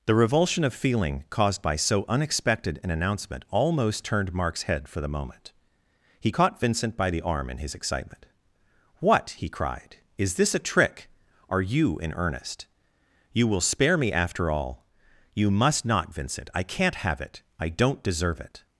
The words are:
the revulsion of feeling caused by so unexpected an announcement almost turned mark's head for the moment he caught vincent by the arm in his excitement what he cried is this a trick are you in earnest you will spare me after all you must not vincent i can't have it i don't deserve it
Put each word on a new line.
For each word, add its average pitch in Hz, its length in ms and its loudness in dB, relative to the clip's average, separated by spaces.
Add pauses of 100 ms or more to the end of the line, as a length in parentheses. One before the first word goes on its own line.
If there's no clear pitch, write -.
the 110 80 6
revulsion 147 480 4
of 131 100 0
feeling 87 560 0
caused 101 320 2
by 78 140 0
so 98 340 0
unexpected 113 760 0
an 92 60 -2
announcement 85 600 -2
almost 120 520 0
turned 98 300 -2
mark's 90 300 -2
head 73 240 -4
for - 120 -8
the 73 140 -4
moment 69 380 -8 (680)
he 113 120 2
caught 175 320 2
vincent 117 340 0
by 92 160 0
the 82 100 0
arm 73 300 -2
in 65 80 -10
his 73 160 -8
excitement - 520 -8 (760)
what 202 360 2
he 92 120 -6
cried - 480 -6 (220)
is 98 160 0
this 202 200 2
a 185 40 0
trick - 500 0 (400)
are 95 140 0
you 113 380 0
in 80 120 -6
earnest - 540 -4 (680)
you 117 160 4
will 98 140 2
spare 160 340 2
me 131 160 0
after 85 380 0
all 67 340 -4 (480)
you 104 180 2
must 120 360 2
not 104 280 0
vincent - 400 -8
i 90 80 0
can't - 340 -2
have - 260 -4
it - 200 -14 (160)
i 82 120 -2
don't 123 320 0
deserve 85 360 -2
it - 260 -18 (160)